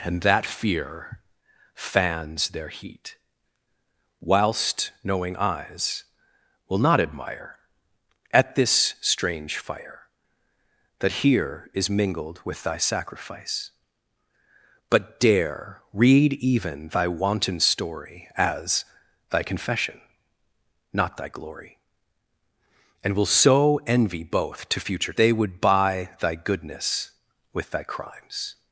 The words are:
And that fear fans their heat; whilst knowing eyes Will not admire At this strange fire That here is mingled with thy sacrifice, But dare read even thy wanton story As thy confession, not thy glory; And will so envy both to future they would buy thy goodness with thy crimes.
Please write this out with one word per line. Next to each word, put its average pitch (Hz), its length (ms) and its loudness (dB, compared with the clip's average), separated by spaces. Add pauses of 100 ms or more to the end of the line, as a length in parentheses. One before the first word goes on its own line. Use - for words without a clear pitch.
And 87 180 -4
that 101 240 4
fear 80 720 -4 (560)
fans 82 760 0
their 80 200 -10
heat; - 480 -16 (1000)
whilst - 720 0 (120)
knowing 92 340 -2
eyes - 680 -4 (640)
Will 98 120 0
not 135 220 6
admire 69 560 -6 (760)
At 127 220 4
this - 460 2
strange 80 560 -2
fire - 440 -12 (1000)
That - 240 0
here 87 500 2
is 98 160 -2
mingled 90 540 -2
with - 200 -8
thy 82 140 -2
sacrifice, - 960 -6 (1160)
But 104 300 0
dare 92 640 2 (120)
read 135 400 6
even 92 540 -2
thy 87 200 0
wanton 92 520 -2
story 82 760 -4
As 82 500 -2 (440)
thy 85 140 0
confession, - 580 -4 (880)
not 95 240 -2
thy 71 140 -10
glory; 78 480 -14 (1300)
And 101 120 0
will 101 120 2
so 143 580 6
envy 104 380 2
both 82 460 -4
to - 100 -2
future 87 380 -4
they 113 160 6
would 104 280 0
buy 98 500 4 (100)
thy 85 140 0
goodness 82 800 -4 (420)
with - 160 -4
thy 76 140 -4
crimes. - 720 -12 (140)